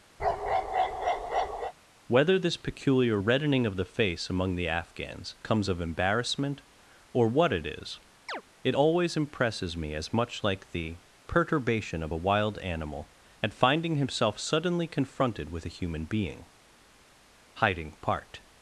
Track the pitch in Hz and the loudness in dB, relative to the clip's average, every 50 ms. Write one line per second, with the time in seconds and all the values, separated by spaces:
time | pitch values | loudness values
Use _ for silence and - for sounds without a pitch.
0 | _ - - - - 679 - - - - - - - - - - - - - - | _ -20 -12 -2 -2 -2 -2 0 -2 0 0 0 0 0 0 0 0 0 -2 -2
1 | - - - - - - - - - - - - - - - - - - - - | -2 -2 -2 -2 -4 -2 0 0 0 0 -4 -8 -8 -10 -10 -14 -20 -20 -20 -20
2 | - - 113 127 147 165 190 185 170 170 - - - - - - - 143 135 127 | -4 2 4 4 6 6 4 2 2 0 -2 -2 -6 -8 -8 0 2 4 4 6
3 | 127 117 110 101 95 110 123 139 151 147 139 131 120 107 98 92 90 - - - | 4 4 4 2 4 4 2 4 4 2 2 2 2 0 0 -2 -4 -4 0 0
4 | 113 95 85 - - - 95 90 92 95 90 87 87 80 82 85 85 - - 76 | 2 2 0 -2 -4 -2 0 0 2 0 0 0 0 0 -2 -2 -4 -6 -10 -10
5 | 73 - - - 98 - - - - - 117 107 98 95 90 85 85 85 80 82 | -10 -10 -10 -12 -12 -14 -14 -14 -2 0 0 2 2 0 -2 -2 -2 -4 -2 0
6 | 90 95 104 117 123 - - - 139 139 143 - - - - - - - - - | 2 2 2 0 0 -2 -4 -2 -2 -4 -4 -8 -12 -20 -20 -20 -20 -20 -20 -20
7 | - - - 127 117 110 117 147 170 160 110 85 76 78 - - - - - - | -20 -2 2 4 4 4 4 4 4 4 2 0 -2 -6 -8 -10 -12 -14 -14 -16
8 | - - - - - - - - - - - - - 127 123 135 143 160 165 175 | -18 -20 -20 -18 -12 -12 -12 -12 -12 -16 -20 -2 -2 0 2 4 4 4 4 2
9 | 175 165 - 165 151 143 - - 131 117 107 - 95 87 82 85 80 76 76 78 | 0 0 0 -2 -4 -4 0 0 0 0 0 -2 -6 -4 -4 -4 -4 -4 -4 -6
10 | 80 - - 113 120 - - - - 104 95 - - - - 87 82 80 85 85 | -4 0 0 0 0 0 -4 -2 0 0 0 -2 -6 -8 -6 -6 -6 -6 -8 -12
11 | - - - - - - - 170 165 - 165 151 120 120 117 110 104 - - 82 | -16 -20 -20 -20 -12 0 2 2 2 2 0 0 2 0 0 0 -2 -4 -4 -4
12 | 80 78 85 82 85 95 101 104 107 107 101 - - 92 85 80 78 76 69 71 | -4 -4 -4 0 2 2 2 4 2 0 -2 -4 -4 -4 -4 -4 -4 -6 -6 -8
13 | 73 - - - - - - - - 104 - - - 127 143 165 165 170 160 143 | -10 -12 -18 -20 -20 -20 -6 -4 -4 -4 2 4 4 4 4 2 0 0 0 0
14 | 139 123 - - 123 107 101 - - - 151 160 160 180 175 170 170 160 - 160 | 0 0 0 2 2 2 2 -2 -4 0 0 0 2 0 0 0 -2 -2 0 -2
15 | 135 - - - 139 123 107 - 76 76 85 82 - - - - 92 85 80 78 | -2 -2 0 0 0 0 0 -4 -8 -6 -6 -6 -8 -8 -6 -4 -4 -4 -2 -4
16 | 80 - 110 110 101 80 - - - - - - - - - - - - - - | -4 -2 -2 -2 -2 -2 -6 -10 -18 -20 -20 -20 -20 -20 -20 -20 -20 -20 -20 -20
17 | - - - - - - - - - - - - 117 104 92 87 78 76 80 - | -20 -20 -20 -20 -20 -20 -20 -20 -20 -20 -2 2 2 2 2 0 -6 -10 -12 -6
18 | - - 98 78 - - - - - - - - | -2 -2 -2 -2 -4 -12 -20 -20 -20 -20 -20 -20